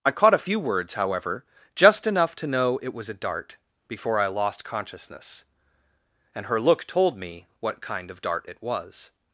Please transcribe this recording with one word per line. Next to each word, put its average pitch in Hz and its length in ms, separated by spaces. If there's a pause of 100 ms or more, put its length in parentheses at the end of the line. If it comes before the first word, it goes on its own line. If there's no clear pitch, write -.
I 139 60
caught 214 240
a 175 160
few 208 140
words, 95 340
however, 95 500 (300)
just 202 320
enough 180 300
to 156 100
know 127 320
it 127 160
was 110 140
a 107 60
dart 87 420 (320)
before 110 320
I 101 60
lost 101 360
consciousness. - 840 (880)
And 98 140
her 113 140
look 156 240
told 180 340
me 85 280 (140)
what 110 200
kind 92 300
of 90 100
dart 85 240
it - 160
was. 95 500 (240)